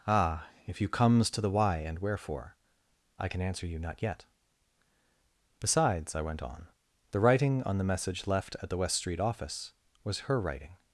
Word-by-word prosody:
"Ah, 85 -7 +3 0.2
if - - -8
you 100 - +1
comes 120 -2 +6
to 115 - -3
the 105 - +2
why 100 -3 +3
and 80 +1 -7
wherefore, 100 0 -5 0.6
I 95 - -3
can 90 0 -5
answer 90 -1 -4
you 85 -2 -6
not 80 -1 -8
yet." - - -4 1.3
"Besides," 105 - +3
I 80 - -2
went 80 0 -6
on, - - -11 0.4
"the 100 - 0
writing 130 +3 +6
on 95 0 -1
the 95 - 0
message 95 0 -2
left 95 -1 -1
at - - -9
the 90 - -3
West 90 -1 +2
Street 90 0 -2
office 100 -10 -3 0.3
was 100 -2 -3
her 135 -2 0
writing." 75 0 -7
95 Hz, 180 wpm, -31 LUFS, 85-105 Hz, 1.3 s, comes